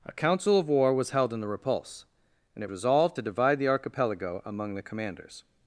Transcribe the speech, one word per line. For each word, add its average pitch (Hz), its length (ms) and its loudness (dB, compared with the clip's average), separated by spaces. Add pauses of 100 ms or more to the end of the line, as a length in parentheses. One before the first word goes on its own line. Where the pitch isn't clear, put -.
A - 80 -14
council 185 460 2
of 170 100 2
war 135 280 4
was 131 160 -2
held 131 200 2
in 113 100 -6
the 104 60 -4
'Repulse,' 104 580 -4 (500)
and 107 80 -8
it 98 80 -8
resolved 135 480 2
to 127 60 -6
divide 123 360 2
the 135 80 0
archipelago 107 800 -2
among 104 300 -6
the 98 80 -8
commanders. - 600 -10 (240)